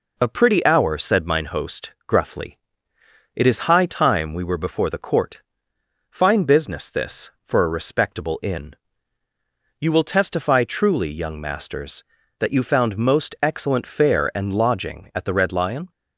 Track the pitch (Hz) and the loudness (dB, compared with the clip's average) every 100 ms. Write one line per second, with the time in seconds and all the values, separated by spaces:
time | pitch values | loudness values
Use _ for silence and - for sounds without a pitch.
0 | _ _ 120 - 240 202 - 160 90 78 | _ _ -4 2 4 4 4 4 2 -2
1 | - 98 80 80 76 78 73 - - _ | 2 0 2 -2 -2 -4 -4 -8 -12 _
2 | - 101 85 - - _ _ _ _ _ | 2 2 2 -12 -14 _ _ _ _ _
3 | _ _ _ - 127 113 - 170 180 - | _ _ _ 0 2 2 2 2 2 0
4 | 147 92 78 82 87 87 - - 90 - | 2 2 -2 -4 -4 -4 -4 -2 -2 -2
5 | - 135 90 - _ _ _ _ _ _ | -2 -2 -2 -12 _ _ _ _ _ _
6 | _ - 185 220 139 147 139 76 - - | _ 0 2 4 4 4 2 -8 -6 -6
7 | 60 - - _ _ 113 85 80 - - | -6 -8 -10 _ _ 2 2 -2 -4 -2
8 | 101 - 82 80 101 82 73 - _ _ | -2 -4 -6 -4 -4 -6 -10 -18 _ _
9 | _ _ _ _ _ _ _ _ 160 160 | _ _ _ _ _ _ _ _ 2 2
10 | 156 190 196 165 - 131 120 - 208 151 | 2 0 0 -2 2 2 2 0 0 2
11 | 80 78 80 78 73 73 - 73 71 - | -2 -4 -6 -6 -8 -8 -8 -8 -10 -12
12 | _ _ _ _ 107 131 120 139 120 98 | _ _ _ _ -2 0 0 0 0 0
13 | 123 151 - - 151 - 143 127 - - | 0 0 -2 -4 -4 -2 -2 -2 -4 0
14 | 147 90 73 101 101 101 117 104 76 71 | 2 2 0 -2 -2 0 0 0 -6 -10
15 | - 92 101 95 92 90 92 127 180 _ | -10 -8 -2 0 0 0 -2 -4 -12 _
16 | _ | _